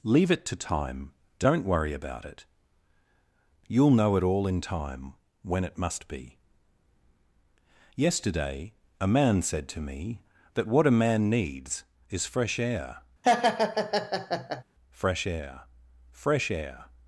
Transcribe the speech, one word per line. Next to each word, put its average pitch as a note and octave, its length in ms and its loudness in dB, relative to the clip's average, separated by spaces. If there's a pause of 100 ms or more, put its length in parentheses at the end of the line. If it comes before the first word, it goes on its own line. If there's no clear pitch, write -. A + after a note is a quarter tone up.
Leave D#3 280 4
it - 140 0
to - 100 -6
time, C2+ 560 -4 (260)
don't D3+ 260 4
worry D#2+ 300 2
about C2+ 320 -10
it. D2 200 -16 (1200)
You'll C3+ 240 6
know G#2+ 240 6
it F2+ 80 4
all F#2+ 240 2
in F#2 120 0
time C#2 540 -8 (300)
when F#2 200 -2
it - 140 -8
must F2 300 -6
be. B1+ 320 -14 (1600)
Yesterday E2+ 800 -2 (260)
a F#2+ 60 0
man G#2+ 380 4
said D2 240 -4
to - 140 -10
me D2+ 420 -10 (320)
that A2+ 120 -2
what D3 200 4
a A#2+ 100 6
man A2+ 320 4
needs C#2+ 540 -2 (260)
is F#2+ 160 -4
fresh A#2+ 320 -2
air, G#2+ 440 -4 (1900)
fresh - 340 -2
air, D2 360 -8 (500)
fresh - 400 -2
air. C#2+ 380 -8 (180)